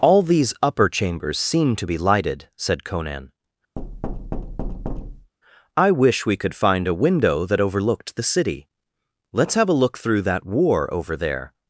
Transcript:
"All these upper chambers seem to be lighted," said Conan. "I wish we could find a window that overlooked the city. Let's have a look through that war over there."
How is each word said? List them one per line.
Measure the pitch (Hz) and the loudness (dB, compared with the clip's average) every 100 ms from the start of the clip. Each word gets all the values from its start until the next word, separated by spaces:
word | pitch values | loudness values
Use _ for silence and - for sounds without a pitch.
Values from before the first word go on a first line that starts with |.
"All | 143 196 | 6 6
these | 165 170 123 - | 6 2 2 0
upper | 139 - 98 | -2 2 0
chambers | - 95 85 78 73 | 2 -2 -2 -4 -4
seem | - 165 147 | -2 2 2
to | 110 | 0
be | 85 82 | -2 0
lighted," | 90 101 82 69 - - | 2 2 0 -6 -12 -10
said | - 82 - | -4 -4 -4
Conan. | 85 78 69 65 _ _ _ _ - - - - - - - - - - - - - - - _ _ _ _ _ - | -6 -6 -10 -14 _ _ _ _ -12 -12 -8 -8 -8 -6 -8 -6 -8 -6 -6 -6 -8 -10 -16 _ _ _ _ _ 0
"I | 190 | 2
wish | 160 127 - - | 4 4 2 -2
we | 98 | -2
could | 92 - | -2 0
find | 104 92 90 | 2 2 0
a | |
window | 85 151 180 101 73 92 | 0 2 2 2 2 0
that | 98 | 0
overlooked | 101 98 104 110 - - | 2 0 0 -2 -6 -8
the | |
city. | 113 180 131 69 - _ _ _ _ _ _ | -2 -2 -2 -6 -12 _ _ _ _ _ _
Let's | 104 156 220 | -2 0 2
have | 202 | 2
a | |
look | 147 127 - | 2 2 0
through | 117 107 | 0 0
that | 95 90 92 | 0 -2 -2
war | 110 175 92 71 | 0 2 2 0
over | 87 80 78 | -4 -6 -4
there." | 80 65 69 _ | -4 -4 -8 _